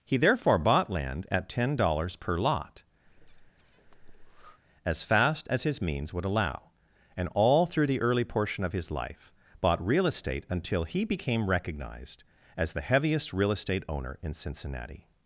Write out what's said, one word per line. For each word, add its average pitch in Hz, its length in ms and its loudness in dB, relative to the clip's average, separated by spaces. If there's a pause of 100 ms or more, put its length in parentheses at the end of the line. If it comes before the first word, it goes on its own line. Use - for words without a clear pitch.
He 135 120 0
therefore 156 400 4
bought 113 320 2
land 73 400 -4
at 92 200 0
ten 127 260 -2
dollars 85 400 0
per - 220 -2
lot, 104 460 -2 (2000)
as 85 200 0
fast 123 460 2
as 127 140 0
his 151 180 -2
means 73 300 -2
would 87 140 -4
allow, 98 460 -2 (440)
and 90 180 -2
all 131 320 6
through 151 200 0
the 135 160 0
early 123 220 2
portion 104 400 -2
of 85 80 -2
his 87 180 -4
life 67 420 -6 (280)
bought 85 240 2
real 160 220 2
estate 69 440 -2
until 87 340 0
he 185 200 -2
became 117 440 0
recognized 69 760 -4 (340)
as 82 160 0
the 71 80 -4
heaviest 147 500 2
real 101 200 2
estate 95 360 -2
owner 65 340 -6
in 76 120 -4
Cincinnati. 69 760 -8 (180)